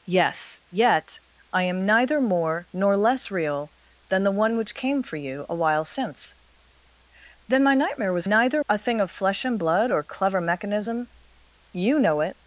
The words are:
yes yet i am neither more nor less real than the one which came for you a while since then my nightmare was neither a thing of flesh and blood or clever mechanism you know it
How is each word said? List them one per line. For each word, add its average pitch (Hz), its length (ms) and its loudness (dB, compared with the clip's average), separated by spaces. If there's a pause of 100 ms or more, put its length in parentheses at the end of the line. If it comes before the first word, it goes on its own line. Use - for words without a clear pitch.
yes - 560 0 (100)
yet 190 480 2 (340)
i 185 100 0
am 185 220 -2
neither 247 360 2
more 175 520 0
nor 196 240 2
less 233 320 2
real 151 420 -4 (360)
than 190 160 0
the 196 80 2
one 214 260 0
which 220 160 -4
came 269 300 -2
for - 120 -8
you 143 320 -8
a - 60 -6
while 160 320 0
since - 480 -2 (1120)
then 262 160 2
my 269 120 4
nightmare 269 360 0
was 175 160 -2
neither 247 420 2
a 214 80 2
thing 226 240 -2
of 185 80 0
flesh 196 360 -2
and 247 120 0
blood 180 340 2
or 156 120 0
clever 190 380 -2
mechanism 208 680 -2 (640)
you 220 240 2
know 165 240 4
it 180 140 -2 (120)